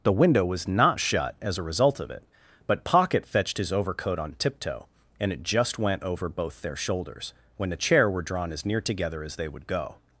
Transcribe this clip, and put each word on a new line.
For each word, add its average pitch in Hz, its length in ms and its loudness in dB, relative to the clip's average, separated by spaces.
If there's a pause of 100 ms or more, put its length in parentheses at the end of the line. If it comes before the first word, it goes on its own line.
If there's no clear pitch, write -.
The 110 80 4
window 117 340 6
was 90 220 -2
not 117 320 4
shut 71 420 0
as 90 160 -4
a 90 60 -6
result 110 360 2
of 69 100 -8
it, 62 140 -12 (420)
but - 180 0
Pocket - 420 4
fetched - 320 0
his 90 140 -2
overcoat 95 460 -2
on 78 160 -6
tiptoe, - 540 -6 (320)
and 98 120 0
it 76 120 -6
just 113 340 0
went 101 260 0
over 90 240 -4
both 82 340 -6
their 78 140 -6
shoulders, - 580 -6 (240)
when 95 120 -2
the 85 80 -4
chair 131 320 4
were 92 140 -2
drawn 87 280 -4
as 76 140 -8
near 107 160 0
together 82 420 -4
as 78 120 -10
they 82 120 -4
would 71 200 -12
go. 87 280 -4 (240)